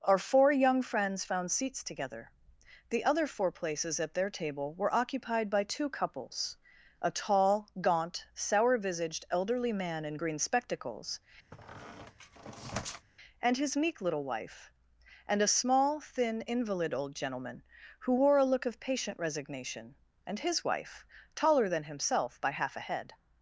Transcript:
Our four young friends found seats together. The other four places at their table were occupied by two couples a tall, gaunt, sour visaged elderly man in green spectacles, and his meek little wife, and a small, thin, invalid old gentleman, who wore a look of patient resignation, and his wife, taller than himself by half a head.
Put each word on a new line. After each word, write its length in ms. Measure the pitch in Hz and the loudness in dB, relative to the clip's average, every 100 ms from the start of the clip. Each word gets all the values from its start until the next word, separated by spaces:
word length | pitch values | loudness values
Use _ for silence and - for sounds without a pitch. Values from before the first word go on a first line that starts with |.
Our 140 | - 190 | 6 4
four 340 | - 262 277 | 6 6 6
young 300 | 277 262 262 | 6 4 4
friends 440 | 247 226 196 190 | 0 0 0 -2
found 260 | - 185 180 | -2 -2 -2
seats 320 | - 269 - | -2 -2 -6
together. 480 | - 156 135 113 - _ - - - - _ | -10 -6 -6 -8 -14 _ -20 -20 -20 -20 _
The 140 | - | 2
other 240 | - 302 302 | 4 2 0
four 240 | - 185 | 0 -2
places 480 | - 160 151 170 170 | 0 -6 -4 -4 -2
at 160 | 156 | -2
their 160 | 180 196 | -2 -2
table 420 | - 156 143 143 | -2 -6 -4 -6
were 180 | 170 202 | -2 0
occupied 600 | 220 254 262 - 226 214 | 2 0 -4 -2 -2 2
by 120 | 202 | 0
two 280 | 208 - 294 | 0 -4 -4
couples 680 | - 170 - 117 - - - _ - - _ | -2 -4 -4 -10 -8 -8 -8 _ -20 -20 _
a 80 | 175 | -2
tall, 580 | - - 196 190 208 208 185 | -2 2 4 6 4 -2 -2
gaunt, 460 | 180 165 170 - - | 2 2 0 -8 -14
sour 460 | - - 208 240 247 | -8 0 4 4 4
visaged 460 | 196 170 165 160 - | 0 -2 -4 -6 -2
elderly 420 | 175 196 247 240 | 0 0 0 0
man 320 | 208 180 160 | -2 -2 -4
in 140 | 151 151 | -4 -4
green 220 | 165 151 | -4 -2
spectacles, 800 | - 247 - 170 131 107 - - _ - _ - - - - - - _ - - - - - - - - _ - - _ | 0 -2 -2 -6 -6 -10 -12 -14 _ -20 _ -20 -18 -16 -16 -18 -20 _ -20 -20 -18 -14 -8 -6 -6 -12 _ -20 -20 _
and 180 | 240 254 | 0 2
his 200 | 285 285 | 0 0
meek 240 | 330 - | 0 0
little 220 | 180 151 | -2 -2
wife, 480 | 139 113 95 - - _ _ _ - - - | -2 -4 -6 -14 -20 _ _ _ -20 -20 -2
and 120 | 208 | 2
a 140 | 208 | 4
small, 460 | - 247 262 277 302 | 2 4 4 4 0
thin, 420 | - - 233 226 | -6 -2 -2 -2
invalid 480 | 233 240 220 185 165 | -2 -2 0 0 0
old 200 | 131 143 | 0 -4
gentleman, 480 | 139 135 127 127 120 - - - - | -4 -4 -4 -8 -12 -18 -20 -20 -8
who 160 | - | 0
wore 240 | 254 277 285 | 4 6 6
a 80 | |
look 220 | 262 254 254 | 4 2 0
of 120 | 220 | -6
patient 380 | - 254 - - | -4 -2 -4 -4
resignation, 800 | 165 147 143 135 127 117 113 - _ _ - | -4 -4 -8 -10 -8 -10 -12 -20 _ _ -8
and 140 | 208 | -4
his 220 | 339 330 | -2 -2
wife, 440 | - 78 - - - - - | -2 -2 -4 -18 -20 -20 -18
taller 360 | - 320 294 202 | 2 4 6 4
than 140 | 165 | 0
himself 540 | 147 143 - 240 123 - | -4 -6 0 0 0 -2
by 120 | 139 | -4
half 260 | 147 139 113 | 0 -4 -4
a 40 | |
head. 340 | - 151 120 - _ _ | -6 -6 -6 -18 _ _